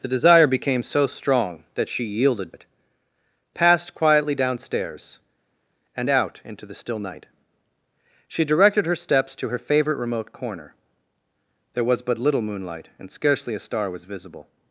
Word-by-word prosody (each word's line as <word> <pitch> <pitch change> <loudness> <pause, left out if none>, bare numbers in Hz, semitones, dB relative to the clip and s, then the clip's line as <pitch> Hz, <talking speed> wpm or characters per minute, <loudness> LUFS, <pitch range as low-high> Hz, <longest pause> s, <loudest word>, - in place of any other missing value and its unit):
The - - -6
desire 160 +6 +7
became 130 -1 0
so 145 +4 +1
strong 115 - -1
that - - -2
she 125 - -3
yielded 110 -4 -1
it, - - -22 0.9
passed 175 0 +4
quietly 150 -2 +3
downstairs, 130 -2 -4 0.8
and - - -3
out - - +1
into - - -13
the - - -14
still 115 -2 -7
night. 95 -3 -10 1.0
She 160 - -1
directed 195 +6 +4
her 175 - +1
steps 135 -5 0
to - - -5
her 125 +1 -3
favourite 150 0 +1
remote 120 -2 -5
corner. 95 - -10 1.0
There 120 -1 0
was 125 0 +1
but 125 -1 -2
little 140 +1 +1
moonlight, 95 -6 -8
and 95 - -15
scarcely 145 -5 0
a 105 - -4
star 105 -3 -4
was 90 -1 -11
visible. 95 -2 -13
125 Hz, 155 wpm, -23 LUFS, 105-150 Hz, 1.0 s, desire